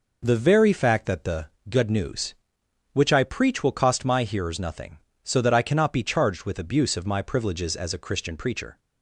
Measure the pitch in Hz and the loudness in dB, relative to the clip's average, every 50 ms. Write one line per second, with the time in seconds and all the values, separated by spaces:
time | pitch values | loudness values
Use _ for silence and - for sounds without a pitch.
0 | _ _ _ _ - 117 120 113 117 165 202 220 220 214 190 - - 120 113 110 | _ _ _ _ 0 0 0 4 4 6 6 6 6 4 4 4 2 2 2 2
1 | - - 95 - _ 90 82 80 76 - _ _ _ 104 101 127 120 104 110 107 | 0 -2 -4 -2 _ -4 -4 -4 -6 -10 _ _ _ -2 0 0 2 2 0 -2
2 | 82 - - - - - - _ _ _ _ _ _ _ _ _ _ _ _ 135 | -2 -4 -6 -8 -8 -10 -10 _ _ _ _ _ _ _ _ _ _ _ _ 2
3 | 143 - 156 139 131 - - - 262 269 - - - 139 - - 135 127 123 - | 4 4 4 2 2 0 0 0 0 0 0 0 -2 -2 0 4 2 2 2 2
4 | - 131 127 127 123 101 110 101 90 82 82 - 92 82 - - 55 - 82 - | -2 0 0 0 0 -2 -2 -4 -4 -4 -4 -4 -6 -6 -8 -10 -14 -16 -18 -20
5 | _ _ _ _ _ - - 131 117 120 120 120 123 - 147 156 156 143 - 131 | _ _ _ _ _ -2 0 2 4 4 4 2 2 2 0 0 0 0 0 -2
6 | 107 - - 165 147 110 90 - - 104 92 - 87 85 117 151 135 - - 92 | -4 -2 0 2 2 0 0 -2 -8 -8 -6 -6 -6 -2 0 0 0 0 -2 -4
7 | 87 101 98 98 95 - - 131 110 101 87 82 90 80 - - 90 82 - 82 | -4 -2 -4 -4 -4 -2 -4 -2 -2 -2 -4 -4 -4 -6 -4 -6 -6 -8 -8 -10
8 | - - 101 87 - - 82 78 - 98 85 - - 58 - _ _ _ _ _ | -6 -6 -6 -6 -4 -8 -10 -6 -6 -6 -6 -6 -10 -14 -18 _ _ _ _ _